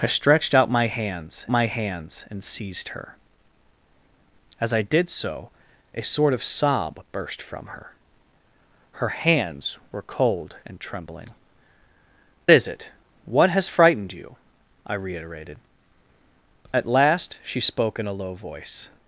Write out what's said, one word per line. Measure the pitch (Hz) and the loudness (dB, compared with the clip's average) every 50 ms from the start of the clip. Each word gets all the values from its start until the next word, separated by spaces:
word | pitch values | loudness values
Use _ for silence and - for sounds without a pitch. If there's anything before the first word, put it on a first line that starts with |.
| - | 0
I | |
stretched | 113 - - - 147 151 160 - - - | 0 -2 2 4 4 4 4 4 4 4
out | 131 127 123 | 4 4 4
my | 127 120 117 | 2 2 2
hands | 110 - 120 107 101 92 85 80 82 - - - - | 0 -2 -4 -4 -4 -4 -6 -8 -10 -12 -10 -2 0
my | 123 120 117 | 2 2 2
hands | 110 - 117 110 101 92 85 80 78 - - - - | 2 0 -4 -4 -4 -6 -8 -10 -12 -14 -16 -12 -12
and | 104 98 | -10 -8
seized | - - - - 107 98 90 - - - | -6 -4 -4 -4 -4 -4 -6 -6 -6 -8
her. | - - - - - _ _ _ _ _ _ _ _ _ _ _ _ _ _ _ _ _ _ _ _ _ _ _ _ _ _ _ - _ | -10 -12 -12 -14 -18 _ _ _ _ _ _ _ _ _ _ _ _ _ _ _ _ _ _ _ _ _ _ _ _ _ _ _ -6 _
As | 117 113 | -2 0
I | 117 110 | 0 0
did | 104 - 147 165 180 - | 0 2 2 2 2 0
so, | - - - 95 78 69 - - _ _ _ _ _ _ _ _ - | -4 -6 -6 -6 -6 -8 -12 -14 _ _ _ _ _ _ _ _ -10
a | - 110 | -2 0
sort | - - - 151 147 131 | 0 2 4 4 4 4
of | 117 | 2
sob | - - - - 147 143 139 113 85 78 - - - _ | 2 2 2 4 4 2 2 2 0 -4 -8 -12 -18 _
burst | - 98 - - - - | -8 -8 -6 -6 -10 -12
from | - - - - - | -12 -12 -12 -12 -12
her. | - - - - - - _ _ _ _ _ _ _ _ _ _ _ _ _ _ _ _ _ _ _ _ | -12 -14 -16 -16 -20 -20 _ _ _ _ _ _ _ _ _ _ _ _ _ _ _ _ _ _ _ _
Her | - 123 110 | -4 -2 -2
hands | - - - 165 165 143 101 85 76 71 - - - - - _ | -2 0 2 2 2 2 0 -4 -6 -8 -8 -8 -8 -10 -16 _
were | - 104 - | -10 -10 -10
cold | - - - 135 120 101 87 78 80 - - _ | -8 -2 2 2 2 2 0 -6 -10 -14 -18 _
and | - 95 87 | -16 -14 -12
trembling. | - - - 95 82 80 82 80 85 104 - _ _ _ _ _ _ _ _ _ _ _ _ _ _ _ _ _ _ _ _ _ _ - | -12 -10 -10 -10 -10 -10 -14 -14 -14 -16 -20 _ _ _ _ _ _ _ _ _ _ _ _ _ _ _ _ _ _ _ _ _ _ 8
"Is | 165 131 - | 8 8 8
it? | - 69 - - - - _ _ _ _ _ _ | 2 -8 -10 -14 -20 -20 _ _ _ _ _ _
What | 107 110 135 170 190 | 0 4 4 4 6
has | 170 190 185 - | 4 2 0 0
frightened | - - 170 170 160 107 101 90 | 6 8 8 8 6 4 -4 -8
you?" | 95 85 - - 123 _ _ _ _ _ _ _ _ _ _ | -10 -12 -14 -16 -18 _ _ _ _ _ _ _ _ _ _
I | - 104 | -6 -6
reiterated. | 98 95 95 90 82 80 82 82 78 78 76 76 - _ _ _ _ _ _ _ _ _ _ _ _ _ _ _ _ _ _ _ _ _ - - | -4 -4 -6 -8 -8 -8 -10 -12 -12 -12 -14 -14 -16 _ _ _ _ _ _ _ _ _ _ _ _ _ _ _ _ _ _ _ _ _ -2 -2
At | 127 - | -2 0
last | 104 120 131 139 147 165 180 - - - - - | 2 4 6 6 6 4 2 -2 -8 -10 -14 -12
she | - - 127 | -6 -4 -2
spoke | - - - - 117 110 - | -2 0 0 0 0 0 0
in | - 110 | -4 -6
a | 104 101 | -6 -6
low | 98 95 92 92 | -6 -6 -8 -8
voice. | 90 - 82 73 76 76 - - - - - - _ _ | -10 -12 -12 -12 -10 -10 -8 -8 -8 -10 -12 -18 _ _